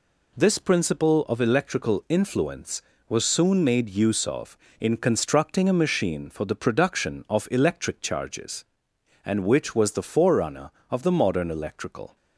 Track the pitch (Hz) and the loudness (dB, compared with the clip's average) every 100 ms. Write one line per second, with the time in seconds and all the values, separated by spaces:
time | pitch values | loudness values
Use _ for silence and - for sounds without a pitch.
0 | _ _ _ - 180 - - 175 165 165 | _ _ _ 2 2 2 2 2 2 2
1 | 160 156 - 117 117 131 - 127 120 98 | 2 2 0 0 2 2 0 -4 0 -2
2 | _ 175 196 107 73 69 - - _ _ | _ -2 0 -2 -4 -6 -12 -12 _ _
3 | _ 113 - - 180 190 147 120 113 95 | _ -2 0 2 2 4 2 2 0 2
4 | 110 107 - 64 - - _ _ 113 113 | 2 2 -4 -6 -12 -20 _ _ -2 0
5 | 127 113 - 147 156 - 190 180 156 - | 0 0 2 0 2 0 2 2 0 0
6 | 98 76 71 - 101 107 131 110 180 - | -2 -4 -10 -8 -6 0 0 2 0 0
7 | 90 69 - 107 - 127 151 - - - | -6 -8 -4 -4 0 0 0 0 -8 -6
8 | - 73 67 - - - _ _ _ _ | -6 -6 -6 -12 -12 -14 _ _ _ _
9 | _ _ 101 101 92 139 - 117 104 - | _ _ -4 -2 2 2 2 0 0 -2
10 | - 151 180 131 80 69 71 _ _ 123 | -2 2 2 2 -2 -8 -18 _ _ -4
11 | 180 180 104 90 85 78 76 - - - | 0 2 2 0 -4 -6 -8 -10 -12 -12
12 | 50 _ _ | -18 _ _